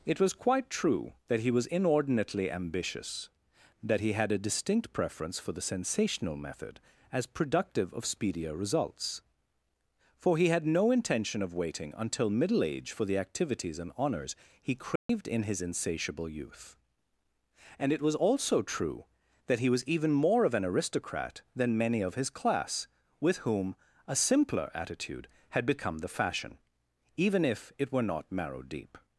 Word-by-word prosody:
It 160 +3 0
was 190 -1 +6
quite 260 +1 +2
true 340 -1 +1 0.2
that 115 -2 +2
he 125 +3 +2
was 120 0 +3
inordinately 140 - +2
ambitious, 90 -2 -4 0.6
that 110 -2 +2
he 110 0 +1
had 110 0 +1
a 105 - +3
distinct 195 - 0
preference - - -3
for - - -6
the - - -9
sensational 95 - 0
method, 70 -1 -11 0.3
as - - -1
productive - - 0
of - - -7
speedier 80 -4 -2
results; 100 +3 -1 1.0
for 175 -3 +3
he 180 0 +6
had 170 -1 +3
no 180 +9 +5
intention 120 - +2
of 95 -3 -4
waiting 80 -3 -4
until 110 -1 0
middle 175 - +3
age 65 -4 -4
for 110 - -2
the 100 -1 0
activities 95 - -2
and - - -8
honors - - -1 0.3
he - - -1
craved 235 -4 -3
in 115 -1 0
his 105 -3 -2
insatiable 85 -2 -3
youth; 75 -1 -13 1.0
and 140 +1 +2
it 155 - +1
was 155 +1 +2
also 235 - +4
true - - -4 0.4
that 125 -3 +3
he 130 - +3
was 125 0 +3
even 155 +1 +2
more 160 +12 +6
of - - +1
an 105 -4 +2
aristocrat 90 0 -2
than 120 -2 +2
many 115 0 +2
of 90 -2 -2
his 135 +1 -1
class, - - 0 0.3
with 180 +4 +2
whom 95 -5 -1 0.3
a 135 - -3
simpler 270 - +4
attitude - - -7 0.2
had - - 0
become 100 - 0
the - - -6
fashion, - - -2 0.6
even 195 0 +4
if - - -1
it 140 - -2
were 130 -2 +2
not 105 - -2
marrow 80 -9 -5
deep. 65 - -12
115 Hz, 160 wpm, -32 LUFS, -, 1.0 s, was